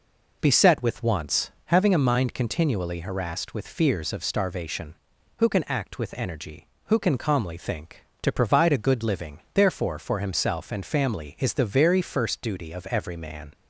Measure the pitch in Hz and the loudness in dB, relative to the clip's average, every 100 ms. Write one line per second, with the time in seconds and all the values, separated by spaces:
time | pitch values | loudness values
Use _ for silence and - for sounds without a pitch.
0 | _ _ _ _ 151 - 190 151 120 - | _ _ _ _ 2 6 6 6 0 0
1 | 117 95 76 - - _ - 175 202 175 | 0 0 0 -4 -4 _ 2 4 4 4
2 | 131 120 127 - 120 - 160 104 87 87 | 4 2 0 -2 -2 0 0 0 -2 -4
3 | 90 95 87 82 - 107 - - 160 92 | -4 -4 -4 -6 -6 -8 -8 0 0 2
4 | 78 101 - - 92 90 82 - 76 - | -4 -6 -4 -2 -2 -2 -6 -6 -8 -14
5 | _ _ _ _ 226 185 - 127 - - | _ _ _ _ 2 2 0 -4 -4 -6
6 | 117 - 107 78 - 76 _ _ - 220 | -6 -4 -6 -6 -10 -12 _ _ 0 2
7 | 185 131 - 143 92 85 - 80 80 - | 2 0 2 0 0 -6 -6 -6 -8 -20
8 | _ _ - - 113 143 170 135 131 131 | _ _ -4 0 2 4 4 2 0 0
9 | 113 92 80 76 _ - 196 - 101 76 | 0 -2 -6 -12 _ 2 2 2 -4 -4
10 | - 104 98 90 - 85 - 104 - 147 | -4 -2 0 -2 -2 -2 -6 -8 -2 0
11 | 135 98 73 - 139 - 113 123 160 185 | 0 -2 -6 -4 -2 0 2 4 4 4
12 | 175 139 117 - 117 95 80 85 - 113 | 0 -2 -2 -4 -4 -6 -6 -8 -4 -4
13 | - 85 78 78 73 - | -4 -8 -8 -10 -12 -16